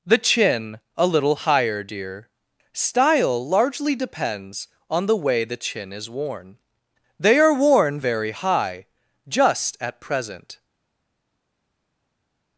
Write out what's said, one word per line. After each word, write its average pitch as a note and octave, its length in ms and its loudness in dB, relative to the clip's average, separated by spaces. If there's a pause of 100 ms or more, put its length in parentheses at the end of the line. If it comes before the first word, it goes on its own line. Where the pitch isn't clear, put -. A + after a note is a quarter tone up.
The G3+ 120 4
chin B2 600 0 (180)
a E3+ 80 4
little D3+ 300 2
higher, B2 480 0
dear. G2 460 -10 (440)
Style G3+ 760 0
largely C4 460 0
depends A2+ 720 -6 (220)
on F3+ 160 0
the A3 100 2
way C3 300 0
the A#2 120 -8
chin G2 360 -10
is G#2+ 160 -12
worn. A#2 480 -10 (640)
They G#3+ 180 4
are D#4 160 6
worn B3 460 4
very A2+ 320 -2
high, G#2 560 -4 (420)
just D3 500 2
at A#2+ 220 -8
present. A2+ 600 -8 (2000)